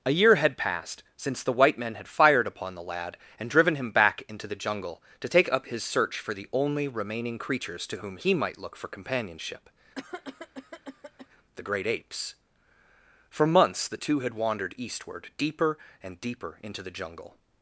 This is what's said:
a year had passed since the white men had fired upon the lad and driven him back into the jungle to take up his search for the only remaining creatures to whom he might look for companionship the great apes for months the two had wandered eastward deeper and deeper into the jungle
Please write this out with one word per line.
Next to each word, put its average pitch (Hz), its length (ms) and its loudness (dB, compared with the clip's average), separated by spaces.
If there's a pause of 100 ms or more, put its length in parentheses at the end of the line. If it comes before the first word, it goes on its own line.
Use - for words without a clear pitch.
a 135 80 0
year 202 220 8
had 147 240 4
passed - 460 -4 (120)
since - 280 -6
the 131 100 2
white 131 240 6
men 117 160 -6
had 101 140 -12
fired 143 400 6
upon 92 260 -6
the 87 80 -12
lad 87 360 -6 (200)
and 113 140 -6
driven 160 240 6
him 127 160 -6
back 107 360 4
into 107 200 -12
the 101 80 -6
jungle 98 480 -6 (160)
to 123 100 -6
take 180 220 6
up 131 160 -2
his 117 160 -6
search - 340 0
for - 160 -8
the 98 180 -10
only 143 360 0
remaining 117 500 -6
creatures - 500 -6
to - 100 -8
whom 95 200 -10
he 185 160 2
might 104 240 0
look 92 180 -12
for - 120 -10
companionship 101 840 -8 (1900)
the - 80 -14
great 98 220 -4
apes - 480 -6 (960)
for - 160 2
months 160 420 4
the - 100 -8
two 147 240 -2
had 123 120 -4
wandered 107 440 -4
eastward 95 600 -12
deeper 151 400 0 (240)
and 95 180 -14
deeper 120 440 -10
into 104 180 -12
the 92 100 -10
jungle 85 440 -12 (260)